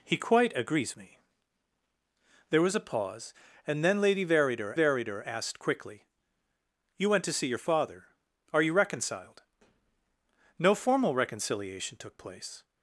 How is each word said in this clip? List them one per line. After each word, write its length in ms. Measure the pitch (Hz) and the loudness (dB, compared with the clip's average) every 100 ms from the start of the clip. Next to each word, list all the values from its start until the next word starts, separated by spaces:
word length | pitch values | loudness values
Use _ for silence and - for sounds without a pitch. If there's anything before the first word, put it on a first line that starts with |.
He 140 | - 160 | -2 -2
quite 380 | - 233 240 | 4 4 4
agrees 380 | 131 - 151 110 - | 0 0 -2 -2 -8
me." 220 | 98 _ _ _ _ _ _ _ _ _ _ _ _ _ _ | -18 _ _ _ _ _ _ _ _ _ _ _ _ _ _
There 120 | 156 | 2
was 140 | 180 208 | 2 0
a 40 | |
pause, 540 | - 117 98 110 - - - - - | -4 -4 -4 -8 -16 -20 -20 -14 -6
and 180 | 151 | 0
then 180 | 170 202 | 0 2
Lady 240 | 202 196 175 | 2 0 2
Verrider 500 | 160 139 113 101 | 2 2 0 -4
Verrider 500 | 143 156 131 110 101 123 | 2 2 2 -4 -8 -8
asked 340 | 113 - - | -8 -8 -6
quickly, 460 | - 135 - 104 _ _ _ _ _ _ _ _ _ _ | -4 -4 -6 -18 _ _ _ _ _ _ _ _ _ _
"You 120 | 202 | 2
went 140 | 202 | 2
to 100 | 180 | 0
see 140 | - 143 | -4 -2
your 100 | 117 | -2
father, 500 | - 160 120 90 - _ _ _ _ | 0 0 0 -6 -20 _ _ _ _
are 100 | 156 | 0
you 120 | 160 | 2
reconciled?"" 680 | 175 196 120 - 101 90 - _ _ _ _ _ _ _ _ _ _ _ _ | 2 0 -2 -6 -8 -12 -20 _ _ _ _ _ _ _ _ _ _ _ _
No 140 | 175 | 2
formal 400 | 208 - 269 220 | 4 2 2 2
reconciliation 840 | 127 120 110 - 110 101 95 - 123 | 2 0 -2 -4 -4 -4 -8 -12 -12
took 200 | 110 - | -18 -14
place. 460 | 101 98 - - _ _ | -16 -14 -16 -18 _ _